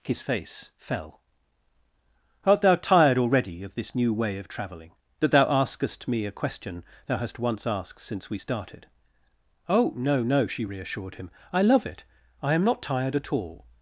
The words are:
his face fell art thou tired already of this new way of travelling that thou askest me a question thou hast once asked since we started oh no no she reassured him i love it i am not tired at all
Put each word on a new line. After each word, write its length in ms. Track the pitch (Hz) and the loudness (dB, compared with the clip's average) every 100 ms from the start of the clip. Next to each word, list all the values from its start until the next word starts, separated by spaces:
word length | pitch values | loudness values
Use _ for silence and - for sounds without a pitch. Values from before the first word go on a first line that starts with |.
his 180 | - 120 | -4 -4
face 500 | - 113 - - - _ | -2 -4 -4 -14 -16 _
fell 440 | - 113 78 - _ _ _ _ _ _ _ _ _ _ _ _ | -8 -8 -8 -18 _ _ _ _ _ _ _ _ _ _ _ _
art 160 | - 202 | 4 6
thou 140 | 196 | 6
tired 420 | 175 - 185 151 127 | 4 6 6 8 4
already 460 | 120 131 98 85 | 4 2 2 -10
of 120 | 98 | -10
this 200 | - - | -8 -6
new 180 | 127 120 | 0 0
way 240 | 107 110 98 | 0 -2 -4
of 100 | 98 | -8
travelling 440 | - 98 85 82 _ _ _ | -8 -8 -10 -18 _ _ _
that 120 | 147 | 4
thou 180 | 143 135 | 4 4
askest 580 | 135 135 - - - - | 2 0 -2 -6 -4 -4
me 180 | 113 | -4
a 60 | 104 | -4
question 520 | - 135 - 107 87 - - - | -6 -6 -6 -10 -10 -14 -20 -6
thou 100 | 123 | -4
hast 220 | 120 - | -4 -4
once 260 | 120 110 120 | -4 -2 -4
asked 340 | 101 92 - | -4 -6 -14
since 280 | - 101 - | -10 -10 -6
we 80 | |
started 520 | 104 - 117 92 - - _ _ _ _ _ _ _ - | -8 -4 -6 -6 -16 -20 _ _ _ _ _ _ _ 0
oh 260 | 202 247 | 2 2
no 280 | 123 131 139 | 0 0 2
no 240 | 120 139 117 | 2 2 2
she 180 | - | -2
reassured 520 | 104 98 92 - 92 - | -6 -6 -8 -8 -8 -10
him 140 | 92 - - | -14 -16 -4
i 100 | 185 | 2
love 240 | 208 254 - | 4 4 2
it 180 | 78 - _ _ _ | -12 -20 _ _ _
i 120 | 139 | 0
am 100 | 160 | 2
not 180 | 202 247 | 2 0
tired 340 | - 131 135 139 | -2 -2 0 -2
at 160 | - | -2
all 340 | 139 87 82 - _ | -4 -4 -12 -20 _